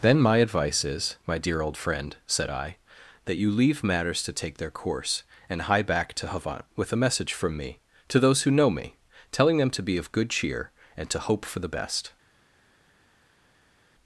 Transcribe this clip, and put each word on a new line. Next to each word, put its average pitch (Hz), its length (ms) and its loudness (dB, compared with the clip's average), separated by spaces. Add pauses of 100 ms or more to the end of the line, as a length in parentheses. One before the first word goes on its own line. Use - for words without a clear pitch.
'Then 127 180 6
my 113 180 6
advice 87 460 2
is, 73 320 -4 (100)
my 82 120 -2
dear 80 240 -2
old 76 160 -4
friend,' 73 400 -4 (100)
said - 240 -2
I, 71 280 -6 (480)
'that 87 120 -2
you 104 140 2
leave 135 320 4
matters 87 400 0
to 90 80 -6
take - 260 -8
their 78 140 -8
course, - 520 -4 (260)
and 85 140 -4
hie 101 180 2
back 85 320 -2
to - 140 -6
Havant 85 360 -6 (120)
with - 180 -2
a 110 40 0
message - 360 0
from 80 240 -4
me 67 220 -10 (280)
to 131 120 4
those 135 240 4
who 139 80 4
know 143 180 6
me, - 260 -4 (360)
telling 156 260 4
them 131 140 2
to - 100 -6
be 90 160 0
of 80 140 -6
good 113 180 0
cheer, 64 420 -4 (240)
and 80 140 -8
to - 100 -4
hope - 260 -2
for - 140 -8
the 87 80 -6
best. - 440 -6 (1900)